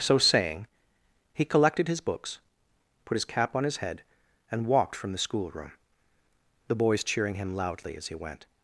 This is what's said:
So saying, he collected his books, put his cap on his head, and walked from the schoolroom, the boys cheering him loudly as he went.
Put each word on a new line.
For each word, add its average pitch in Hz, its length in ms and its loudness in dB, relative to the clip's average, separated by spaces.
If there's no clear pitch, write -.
So 135 160 4
saying, 95 480 4
he 156 140 0
collected 156 420 4
his 165 140 -4
books, - 380 -6
put - 80 -4
his 110 100 0
cap - 320 -2
on 131 80 0
his 143 140 -4
head, 85 240 -8
and 113 160 -2
walked 123 300 2
from - 160 -8
the 95 80 -6
schoolroom, 82 540 -6
the 120 80 0
boys 110 280 4
cheering 101 340 -2
him 95 180 -4
loudly 85 440 -6
as 76 100 -12
he 80 80 -8
went. 80 300 -10